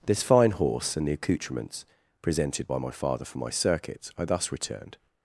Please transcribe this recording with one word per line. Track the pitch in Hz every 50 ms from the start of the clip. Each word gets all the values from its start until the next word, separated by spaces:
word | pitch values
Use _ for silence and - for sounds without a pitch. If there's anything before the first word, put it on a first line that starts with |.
| -
This | - 104 - -
fine | - 131 123 120 113
horse | - - 78 64 57 62 - - -
and | 78 76
the | 73
accoutrements, | 73 - - - 90 - - - 67 60 55 50 - - - _ _ _ _ _ _ _ -
presented | 85 80 76 76 71 - - -
by | - 65
my | 65 64 64
father | - - - 69 64 60 -
for | - - 67
my | 60 60
circuit, | - - - 98 85 78 - - - - - - -
I | - 85
thus | - 90 87 - -
returned. | 69 65 - - 53 50 - - - _ _ _ _ _